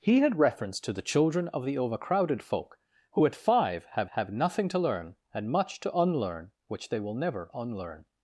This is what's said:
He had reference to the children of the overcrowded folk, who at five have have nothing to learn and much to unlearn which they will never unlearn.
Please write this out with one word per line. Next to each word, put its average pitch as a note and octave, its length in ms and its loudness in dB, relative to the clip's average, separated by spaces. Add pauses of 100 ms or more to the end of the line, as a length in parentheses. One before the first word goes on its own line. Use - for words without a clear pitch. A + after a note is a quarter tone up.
He B3 180 6
had C4 180 2
reference A#2 400 2
to - 140 -4
the F#2+ 100 -6
children D#3+ 460 2
of C#3 140 -4
the C3+ 140 -2
overcrowded C3 640 0
folk, - 380 -6 (320)
who D#3+ 160 4
at - 80 0
five C#3+ 560 2
have G2+ 200 -2
have G2+ 200 -2
nothing F3 380 -2
to F3+ 100 -2
learn F#2 380 -2 (180)
and G#2+ 160 -4
much F#3 300 -2
to - 160 -4
unlearn G#2+ 560 0 (160)
which - 220 -8
they A2+ 100 -2
will G#2 140 -6
never A#2+ 400 -4
unlearn. F#2+ 500 -8 (200)